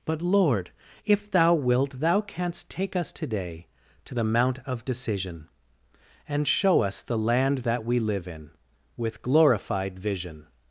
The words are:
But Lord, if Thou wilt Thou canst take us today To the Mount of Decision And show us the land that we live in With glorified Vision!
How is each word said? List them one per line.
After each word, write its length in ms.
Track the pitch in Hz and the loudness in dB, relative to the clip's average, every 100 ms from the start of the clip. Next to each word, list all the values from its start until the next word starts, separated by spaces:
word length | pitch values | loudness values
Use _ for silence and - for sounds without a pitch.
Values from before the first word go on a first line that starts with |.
But 160 | - 160 | -4 -2
Lord, 500 | 175 202 175 107 90 _ - - | 2 4 4 2 -2 _ -20 -12
if 240 | - 202 - | 0 0 2
Thou 240 | 175 165 | 2 4
wilt 460 | 170 127 123 135 127 | 4 2 2 0 -2
Thou 220 | 160 190 | 0 0
canst 480 | 208 - 175 - - | -2 -6 -4 -6 -8
take 260 | - 196 | -6 -4
us 160 | 180 160 | -2 -4
today 560 | - 135 107 90 82 - _ _ _ | -6 -4 -2 -4 -8 -14 _ _ _
To 100 | - | -8
the 80 | 120 | -2
Mount 360 | 110 117 127 127 | 0 2 0 -2
of 200 | - 123 | -6 -6
Decision 640 | - 123 - 101 92 82 78 _ _ _ _ _ _ _ - | -4 -4 -2 -2 -4 -8 -14 _ _ _ _ _ _ _ -4
And 200 | 147 151 | -2 0
show 340 | - 196 160 | 2 4 4
us 200 | 101 - | 2 -2
the 160 | - 113 | -2 0
land 420 | 110 120 135 139 | 2 2 2 0
that 260 | 120 117 | -2 -2
we 140 | 113 123 | 0 0
live 280 | 110 101 87 | 0 -2 -4
in 240 | 80 76 _ _ _ _ - | -10 -14 _ _ _ _ -6
With 240 | 113 - | -6 -4
glorified 760 | 127 147 156 110 - 101 98 92 | 2 4 6 4 0 -2 -2 -4
Vision! 480 | 104 95 87 78 76 _ _ | -4 -4 -6 -12 -18 _ _